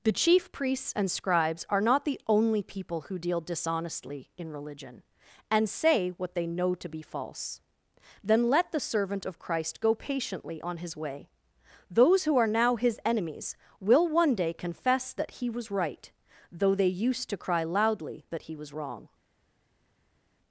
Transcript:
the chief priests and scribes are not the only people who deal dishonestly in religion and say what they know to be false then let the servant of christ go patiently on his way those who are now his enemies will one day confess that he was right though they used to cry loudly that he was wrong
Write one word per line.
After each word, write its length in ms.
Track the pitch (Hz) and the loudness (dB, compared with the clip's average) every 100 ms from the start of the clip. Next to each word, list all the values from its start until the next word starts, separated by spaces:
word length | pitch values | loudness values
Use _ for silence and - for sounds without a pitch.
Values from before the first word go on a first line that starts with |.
the 80 | 220 | 0
chief 400 | - 330 359 - | 2 4 4 4
priests 420 | - 269 262 - | -4 -2 -2 -4
and 160 | - 190 | -2 -2
scribes 520 | - - 175 160 165 - | -2 0 2 2 -2 -2
are 120 | 196 | 2
not 240 | 220 277 | 4 2
the 140 | 294 262 - | 2 -4 2
only 360 | 214 226 214 | 4 4 0
people 380 | - 196 185 165 | -2 -10 -4 -6
who 180 | - 185 | -4 -4
deal 200 | 170 170 | -2 -2
dishonestly 880 | 160 165 165 165 165 - - 143 131 | -2 -6 -2 -2 -4 -8 -10 -12 -12
in 140 | - 160 | -12 -10
religion 540 | 147 147 143 135 131 _ _ - - _ | -8 -10 -12 -14 -16 _ _ -20 -20 _
and 180 | 220 220 | 0 0
say 400 | - 320 262 180 180 | 2 2 4 0 -4
what 160 | 185 | -6
they 140 | - 170 | -4 -4
know 260 | 170 180 | 0 0
to 160 | 180 165 | -2 -6
be 140 | 160 | -10
false 580 | 156 147 120 - - - _ _ _ _ - - | -8 -8 -8 -10 -10 -12 _ _ _ _ -20 -12
then 260 | 196 220 240 | 0 2 4
let 220 | 285 - | 2 0
the 80 | 311 | -4
servant 480 | - 214 190 196 185 | -2 -2 -2 -4 -6
of 100 | - | -10
christ 420 | - 165 160 - | -4 -4 -4 0
go 140 | 220 | 0
patiently 680 | 226 - 277 - 180 - 165 | 0 -2 -4 -4 -8 -8 -8
on 140 | 175 170 | -6 -6
his 200 | 170 160 | -8 -6
way 300 | 151 143 160 _ _ _ _ - _ | -8 -8 -14 _ _ _ _ -20 _
those 320 | 180 277 370 | 6 6 6
who 120 | 302 | 4
are 120 | 277 220 | 4 4
now 300 | 220 240 233 | 2 2 2
his 220 | 240 202 | 0 0
enemies 500 | 226 233 165 - - - _ _ | -2 0 -2 -6 -12 -14 _ _
will 280 | 196 262 349 | 6 6 6
one 260 | 311 330 | 4 2
day 200 | 202 165 | 2 0
confess 600 | 170 175 170 254 254 - | -2 -6 -2 0 0 -2
that 200 | - 208 | -6 -8
he 180 | - 240 | -4 -6
was 200 | 226 214 | -6 -4
right 400 | 202 160 - - _ _ - _ | -2 -2 -4 -18 _ _ -20 _
though 260 | 170 196 | 0 2
they 280 | 190 190 185 | 4 2 2
used 260 | 240 254 - | 0 0 -4
to 60 | 190 | -6
cry 280 | - 170 | 0 0
loudly 580 | 165 185 220 220 151 117 _ | 2 2 2 0 -6 -10 _
that 120 | 160 | -8
he 120 | - | -6
was 160 | 156 147 | -10 -8
wrong 380 | 143 143 117 131 _ _ _ _ _ _ _ _ _ _ _ _ _ _ | -6 -6 -8 -14 _ _ _ _ _ _ _ _ _ _ _ _ _ _